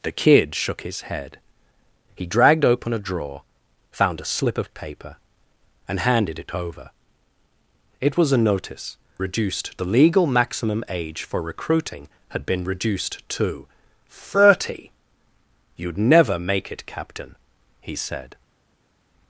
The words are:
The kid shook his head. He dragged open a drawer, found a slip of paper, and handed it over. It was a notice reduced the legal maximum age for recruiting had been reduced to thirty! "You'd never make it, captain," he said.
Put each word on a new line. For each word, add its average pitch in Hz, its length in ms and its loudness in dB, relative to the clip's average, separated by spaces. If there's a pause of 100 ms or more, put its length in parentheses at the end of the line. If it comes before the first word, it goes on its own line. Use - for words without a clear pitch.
The - 80 -4
kid 104 440 6
shook - 260 -6
his - 200 -10
head. 71 360 -8 (760)
He 92 100 -6
dragged 135 400 6
open 120 280 2
a 113 60 -4
drawer, 78 440 -8 (480)
found 90 280 0
a - 60 -12
slip - 320 -2
of - 160 -6
paper, 76 440 -12 (720)
and 95 120 -4
handed 107 400 0
it - 140 -12
over. 87 380 -8 (1080)
It 139 180 0
was 160 140 2
a 135 60 4
notice 104 600 0 (200)
reduced 95 600 -4
the 92 60 -4
legal 160 420 4
maximum 120 640 0
age 85 360 -6
for 92 180 -4
recruiting 82 680 -4 (200)
had - 180 -6
been 90 180 -2
reduced 95 540 -4 (120)
to 82 380 -4 (420)
thirty! - 840 2 (840)
"You'd 90 220 -6
never 113 400 6
make 95 340 -4
it, - 140 -12
captain," - 500 -12 (440)
he - 160 -10
said. 67 400 -10 (920)